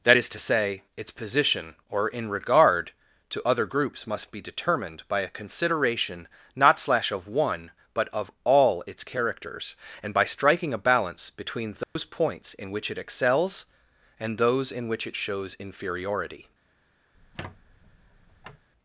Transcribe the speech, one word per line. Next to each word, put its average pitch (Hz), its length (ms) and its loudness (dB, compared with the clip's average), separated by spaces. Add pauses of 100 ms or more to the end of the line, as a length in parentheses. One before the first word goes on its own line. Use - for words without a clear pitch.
That 120 140 8
is 123 140 2
to 107 100 -6
say, 104 440 0 (140)
its 110 140 -10
position 104 640 -2 (140)
or 104 200 0
in 117 200 -6
regard 101 640 4 (380)
to - 160 -6
other 120 180 2
groups 135 420 -4
must 104 240 -6
be 104 100 -12
determined 101 680 -4
by 101 120 2
a 95 80 -4
consideration 117 1000 -2 (280)
not/ 139 240 6
slash 120 320 0
of 98 160 -4
one 104 440 -2 (220)
but 110 160 0
of 104 220 -6 (140)
all 123 420 6
its - 160 -12
characters, - 720 -6 (260)
and 104 120 -8
by 101 120 6
striking 151 480 2
a 110 40 -2
balance 104 540 2
between 110 420 -8
those - 320 -10
points - 480 -4
in 95 180 -10
which 104 200 -4
it 104 80 -6
excels 135 680 0 (540)
and 113 180 -4
those 127 340 4
in 120 160 -6
which 113 200 -4
it 101 80 -10
shows 98 400 -4
inferiority. 95 960 -6 (2250)